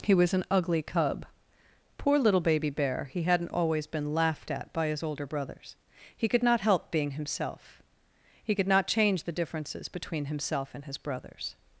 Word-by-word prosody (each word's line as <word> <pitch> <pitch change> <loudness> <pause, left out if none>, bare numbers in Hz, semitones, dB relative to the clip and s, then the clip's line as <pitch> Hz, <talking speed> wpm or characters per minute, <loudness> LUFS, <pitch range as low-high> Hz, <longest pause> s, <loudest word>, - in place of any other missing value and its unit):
He 205 - +5
was 180 -1 +5
an 185 0 +3
ugly 175 -4 +3
cub. - - -1 0.7
Poor 285 0 +4
little 215 -9 +5
baby 155 -2 +2
bear! 140 -1 -2
he 175 +3 -2
hadn't 175 0 +2
always 160 -3 0
been 150 -1 -3
laughed 160 -1 +1
at - - -5
by 165 -1 0
his 155 +1 -2
older 150 -2 -3
brothers. 140 -1 -7 0.4
He 225 - +1
could 240 +2 +2
not 240 -1 +5
help 200 -3 +2
being 150 -3 0
himself. 150 +1 -5 0.6
He 210 - +1
could 195 -2 +1
not 195 0 +5
change 205 -6 +3
the 170 - -4
differences 160 -2 -4
between 160 -4 -5
himself 140 -2 -3
and 140 +3 -11
his 140 -1 -6
brothers. 135 -4 -7
165 Hz, 185 wpm, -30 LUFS, 150-190 Hz, 0.7 s, He